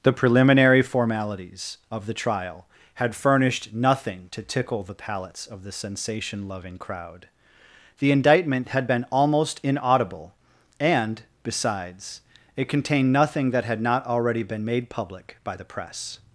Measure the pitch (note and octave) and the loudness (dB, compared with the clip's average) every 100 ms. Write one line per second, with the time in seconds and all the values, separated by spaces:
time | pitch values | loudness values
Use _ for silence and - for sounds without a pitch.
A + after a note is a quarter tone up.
0 | C3 B2 B2+ B2 C3 C3+ C3 C3 B2+ C3 | 2 4 4 6 8 8 8 6 4 0
1 | A#2 A2 G#2 G2 F2+ F#2 - - _ A2 | 0 -2 -4 -8 -12 -12 -14 -14 _ -10
2 | G2+ G#2+ A#2+ G#2 F#2 E2 _ _ _ - | -8 -4 -2 -4 -6 -12 _ _ _ -4
3 | B2 G#2+ C#3+ C3+ C3 A#2+ - G#2+ C3 C3+ | -4 0 4 4 4 0 -6 0 2 2
4 | - F#2 F2+ - G2+ C3 B2 A2+ F#2+ G2 | -2 -10 -12 -14 -6 -4 -2 -6 -6 -12
5 | - G2+ F#2 - - G#2 G2 - G#2 G2+ | -8 -8 -8 -14 -16 -14 -14 -12 -10 -8
6 | - A2 - G#2 G2 F#2+ F#2 F2+ - F#2 | -8 -6 -8 -8 -10 -10 -12 -14 -10 -10
7 | E2+ F2 - _ _ _ _ _ _ _ | -12 -18 -20 _ _ _ _ _ _ _
8 | C#3 C#3 C#3 D#3+ E3 B2+ B2 C3+ B2 A#2+ | 2 4 6 6 4 -4 0 -2 0 -2
9 | B2 C3 D3 D3+ D#3 - C#3 C#3 B2+ B2+ | 0 2 4 2 0 -2 -2 -2 2 2
10 | G2+ E2+ E2+ _ _ _ _ _ D3+ D3+ | 2 -6 -16 _ _ _ _ _ 0 2
11 | A2 A2 - _ A2+ - A#2+ G2 F2+ F#2 | 0 -6 -12 _ -8 -2 -2 -4 -8 -14
12 | - - _ _ _ - B2+ D3 C#3 D3 | -18 -18 _ _ _ -6 -2 -2 0 2
13 | C3 C#3 D3 D3+ C3 B2 A#2 A2 A#2 B2 | 4 4 4 2 0 0 -2 -2 0 0
14 | A#2+ A#2+ A#2 A2+ G2 A2 A2 A#2+ A#2+ - | 0 0 0 -2 -4 -6 -2 -2 -4 -8
15 | F#2+ F#2 - - - F#2 F#2 - E2 - | -8 -10 -18 -14 -12 -12 -10 -12 -10 -12
16 | - - _ | -14 -16 _